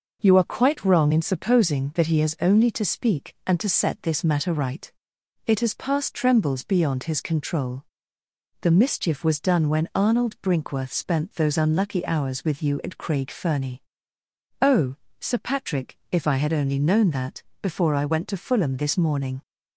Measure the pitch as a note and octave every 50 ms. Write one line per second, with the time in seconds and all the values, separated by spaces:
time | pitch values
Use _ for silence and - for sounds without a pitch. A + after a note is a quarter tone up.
0 | _ _ _ _ - F#3+ F#3 F#3 F3+ - - - A#3+ C#4 D4+ - - F#3+ F#3 E3
1 | D3+ D3 D3 D#3+ D#3+ - F#3+ - - A3 B3 B3 G3+ - D3+ C3+ C3+ C#3+ - -
2 | D#3+ D#3+ E3 D3+ D3+ D#3 - _ E3+ F3+ G3+ G#3+ A#3 A#3+ - - G#3+ - - -
3 | - A#3+ F3+ C#3+ _ - _ _ _ - F3+ E3+ - G3 - - - E3 - _
4 | - E3 D#3 - - D#3+ D3+ C#3+ - F#3 E3 D3 C#3 B2+ B2+ - - - _ _
5 | _ _ _ _ _ _ _ _ _ - A3+ - A#3 A3 - - - C4 C#4 C#4+
6 | C#4 - _ - - B3+ B3+ A3+ E3+ D3 C3+ B2+ - - G3 F3+ E3 C#3+ C3 B2+
7 | - - D#3+ - - - E3 D#3 - - - D3+ C3 B2+ B2 C3+ _ _ _ _
8 | _ _ _ _ _ _ _ _ _ _ _ _ - E3+ E3 F3+ A#3+ C#4 - -
9 | - F3 D3 - - D#3+ D#3 - - F#3+ F3+ E3+ D#3 D3 D#3 D#3 D#3+ - _ F#3+
10 | G3+ G#3+ A3+ B3 A#3+ A#3 - _ - F#3 F3+ D#3+ - - C#3+ C3+ C3 B2+ - -
11 | - - E3+ D#3 D#3 - _ - D#3 D3+ D3 D#3+ D#3 D#3 D#3 E3+ G3+ G#3 - A#3
12 | - E3 E3 D#3 C#3+ C3+ C3 - - D#3 C#3+ - D#3+ D3 C#3+ - - F3+ - -
13 | - - D#3 C#3 C3+ - - - - E3+ D3+ C#3 C3+ C3 B2+ - _ _ _ _
14 | _ _ _ _ _ _ _ _ _ _ _ _ - C#4+ C#4 G3 C#3 B2+ C3+ _
15 | _ - - _ - - - - _ - C4+ C4+ _ - D3 C3+ C3 - - _
16 | _ _ - E3+ - D#3 C3+ C3 D3 D3+ D#3+ D3+ C#3+ C3+ C#3 C3+ C#3+ D#3 F#3+ A3+
17 | A3 F3+ C#3 C3 B2+ B2+ - - _ - - _ - F#3 - - F3+ D#3 D3 C#3+
18 | D3 C#3+ D#3+ D#3+ F#3 - G3+ F3 - - B3+ A3+ E3 C3 C3 B2 D3 D3 - F#3
19 | E3 D#3+ D3 C#3 C3+ C3 C3 C3 _ _ _ _ _ _ _